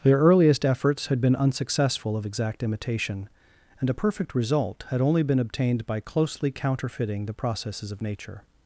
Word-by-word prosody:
Their 135 0 +7
earliest 155 -2 +7
efforts 140 +2 +1
had 135 -4 0
been 130 0 +5
unsuccessful 135 -4 0
of 105 - -6
exact 110 +3 -4
imitation, 105 -3 -4 0.5
and 130 -1 0
a 130 - 0
perfect 205 - -2
result 130 +4 -1
had 125 0 0
only 155 +4 +3
been 140 -3 +2
obtained 120 -1 -1
by 110 -1 -4
closely 150 +3 -2
counterfeiting 125 -6 -4
the 110 - -7
processes 105 -2 -5
of 105 +1 -9
nature. 105 -2 -8
125 Hz, 165 wpm, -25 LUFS, 110-140 Hz, 0.5 s, Their